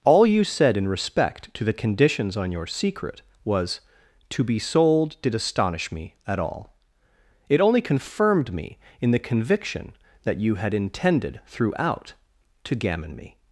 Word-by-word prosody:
All 220 Hz, -, +9 dB
you 215 Hz, -1 st, +5 dB
said 130 Hz, -, +3 dB
in 95 Hz, -1 st, -1 dB
respect 95 Hz, -1 st, -2 dB
to -, -, -5 dB
the 110 Hz, -, +2 dB
conditions 110 Hz, -2 st, +1 dB
on 95 Hz, -2 st, -3 dB
your 85 Hz, -1 st, -6 dB
secret 195 Hz, -, -4 dB, 0.2 s
was 95 Hz, -4 st, -2 dB, 0.5 s
to -, -, 0 dB
be 115 Hz, -2 st, -1 dB
sold 155 Hz, +2 st, +3 dB
did 130 Hz, -4 st, -1 dB
astonish 90 Hz, -6 st, -1 dB
me 80 Hz, -1 st, -11 dB
at -, -, -3 dB
all. -, -, -6 dB, 0.8 s
It 145 Hz, -, +5 dB
only 225 Hz, +4 st, +6 dB
confirmed 160 Hz, -, +1 dB
me 80 Hz, -, -9 dB, 0.2 s
in 120 Hz, -1 st, +2 dB
the 120 Hz, -, +3 dB
conviction 120 Hz, -, -2 dB, 0.3 s
that -, -, -1 dB
you 110 Hz, +1 st, +1 dB
had 105 Hz, +2 st, -3 dB
intended 110 Hz, -, 0 dB
throughout -, -, -3 dB, 0.5 s
to -, -, -3 dB
gammon 80 Hz, -2 st, -4 dB
me. -, -, -18 dB
115 Hz, 155 wpm, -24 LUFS, 95-160 Hz, 0.8 s, All